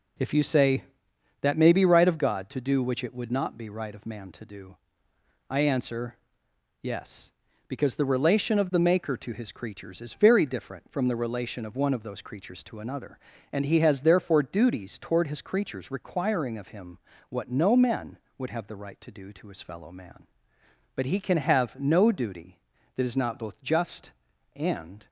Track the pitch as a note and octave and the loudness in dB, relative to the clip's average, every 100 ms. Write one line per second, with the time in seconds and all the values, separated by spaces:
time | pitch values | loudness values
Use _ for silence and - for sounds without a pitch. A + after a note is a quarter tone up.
0 | _ _ B2+ D3 C#3+ D3+ C#3 C3 - _ | _ _ 0 0 2 4 4 2 -6 _
1 | _ _ _ _ C#3+ D3+ D#3+ F3 F#3 E3+ | _ _ _ _ -2 6 8 8 6 6
2 | F3 D#3+ B2+ G2+ G2 C3+ B2 C3+ B2 A#2+ | 6 2 -2 -2 -6 -6 -2 0 0 -4
3 | A#2 B2 A#2 C3 D#3 A#2 A2 G#2+ G#2+ G#2 | -6 -8 -4 -2 -2 -8 -10 -8 -8 -8
4 | A2+ G#2+ F#2+ - G#2+ G2+ F#2+ F#2 _ _ | -10 -10 -12 -14 -14 -14 -16 -20 _ _
5 | _ _ _ _ _ C3+ D3 C3 - A#2 | _ _ _ _ _ 0 2 0 -2 -6
6 | A#2+ - _ _ _ _ _ _ B2 G#2+ | -8 -10 _ _ _ _ _ _ -8 -8
7 | - - - _ _ _ _ C3 C#3+ - | -8 -18 -18 _ _ _ _ -2 -2 0
8 | C3+ C3 D3+ G#3 - G#3 F#3 F3 E3+ F3+ | 0 2 4 2 2 0 2 2 2 2
9 | - B2 - A2+ A2+ - A#2 G2+ G2 F#2 | -2 -6 -6 -8 -10 -10 -10 -10 -14 -14
10 | A#2 - G#3+ A#3 C#3+ B2 - F2+ _ - | -14 6 6 8 2 -2 -8 -16 _ -2
11 | B2+ A#2+ A#2+ A#2+ A#2+ - A2 A#2 C#3+ B2+ | 0 0 -2 -4 -6 -6 -8 -2 0 -2
12 | G#2+ G2 - G2+ - F#2 - G#2+ A2 C#3 | -4 -12 -12 -14 -12 -14 -12 -10 -8 -8
13 | F#2 - - - _ C#3 C#3 E3 D#3+ C3+ | -10 -18 -20 -20 _ -4 2 4 4 4
14 | D3 F3+ - D#3 C3+ G3 B3 C3+ G2 - | 4 4 4 2 2 2 2 0 -8 -14
15 | - E3+ D#3+ D3 - F#3+ G3+ G2 - C3 | -2 0 0 -6 -4 -4 -4 -10 -10 -10
16 | - F3 F#3+ G3+ C3+ A2+ F#2+ G#2 F2+ E2 | -6 -4 -2 -2 -4 -6 -10 -14 -14 -16
17 | _ - _ A#2+ - B2+ F3 B3 B3 D3+ | _ -20 _ -8 -2 2 4 4 4 0
18 | D#2+ F2+ _ - B2 A2+ G2+ G2+ G2+ - | -6 -16 _ -10 -8 -8 -8 -12 -12 -14
19 | - G#2 F#2+ G#2 G2+ F#2+ - E2+ E2 F#2 | -18 -16 -16 -16 -18 -16 -14 -14 -12 -14
20 | F2+ - - _ _ _ _ _ _ - | -16 -20 -20 _ _ _ _ _ _ -6
21 | C3 G3 - E3+ C3+ C#3 B2 C3 C#3 E3 | -2 -2 2 0 4 2 2 -2 2 4
22 | A3+ F#3+ A2+ F2 F2+ _ _ _ _ - | 4 2 -4 -6 -14 _ _ _ _ -4
23 | B2+ B2 A#2+ A#2 A2+ - C3 D#3 - - | -2 0 -2 -2 -8 -8 -2 0 0 -8
24 | - _ _ _ _ C#3+ E3 G#2 D#2+ G#2+ | -14 _ _ _ _ -4 -2 -2 -8 -16
25 | - | -18